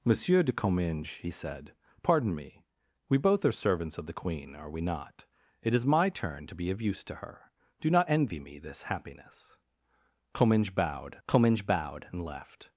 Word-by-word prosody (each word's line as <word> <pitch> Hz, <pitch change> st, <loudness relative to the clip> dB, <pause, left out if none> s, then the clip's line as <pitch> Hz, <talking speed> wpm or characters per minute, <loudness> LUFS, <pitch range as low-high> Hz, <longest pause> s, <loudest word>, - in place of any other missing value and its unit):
"Monsieur 180 Hz, +11 st, +5 dB
de 150 Hz, -, +2 dB
Comminges," 90 Hz, -8 st, -1 dB
he 85 Hz, -, -5 dB
said, -, -, -9 dB, 0.3 s
"pardon 105 Hz, -6 st, +3 dB
me; 75 Hz, -2 st, -11 dB, 0.4 s
we 135 Hz, -, +4 dB
both 195 Hz, +5 st, +4 dB
are -, -, +6 dB
servants 85 Hz, -3 st, -1 dB
of 80 Hz, -, -9 dB
the 85 Hz, -, -8 dB
queen, 75 Hz, -7 st, -6 dB
are 75 Hz, 0 st, -12 dB
we 80 Hz, +2 st, -6 dB
not? 85 Hz, -3 st, -6 dB, 0.3 s
It 115 Hz, +1 st, +2 dB
is 125 Hz, 0 st, +2 dB
my 160 Hz, +7 st, +5 dB
turn 75 Hz, -, -7 dB
to 95 Hz, -, -12 dB
be 90 Hz, +1 st, -3 dB
of 95 Hz, +4 st, -5 dB
use 105 Hz, -3 st, -2 dB
to -, -, -9 dB
her; -, -, -15 dB, 0.3 s
do 155 Hz, -, +1 dB
not 175 Hz, 0 st, +6 dB
envy 145 Hz, -, +2 dB
me 70 Hz, +1 st, -14 dB
this -, -, -9 dB
happiness." -, -, -9 dB, 0.8 s
Comminges 110 Hz, -4 st, +4 dB
bowed 75 Hz, -8 st, -2 dB
comminges 115 Hz, -4 st, +5 dB
bowed 75 Hz, -7 st, -2 dB
and 90 Hz, -1 st, -6 dB
left. 70 Hz, -4 st, -12 dB
90 Hz, 185 wpm, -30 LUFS, 80-120 Hz, 0.8 s, are